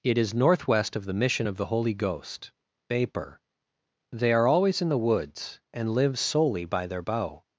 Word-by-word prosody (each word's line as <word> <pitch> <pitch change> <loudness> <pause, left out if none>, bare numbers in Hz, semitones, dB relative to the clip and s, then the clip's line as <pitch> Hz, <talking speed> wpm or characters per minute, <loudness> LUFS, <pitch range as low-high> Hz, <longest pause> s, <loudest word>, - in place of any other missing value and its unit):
It 120 -2 +1
is 115 -2 +1
northwest 125 -4 +3
of 105 -3 -5
the 95 - -5
mission 115 +2 +1
of 100 -2 -5
the - - -2
Holy 115 0 0
Ghost; 100 -3 -6 0.4
vapor 120 0 -4 0.7
they 120 0 +1
are 115 0 +4
always 190 +7 +4
in 170 -2 -1
the 140 - +2
woods, 110 -11 -2
and 115 -2 -3
live 130 +1 +1
solely 140 - +1
by 90 +2 -3
their 90 0 -7
bow. 110 +5 -5
115 Hz, 180 wpm, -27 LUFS, 105-125 Hz, 0.7 s, are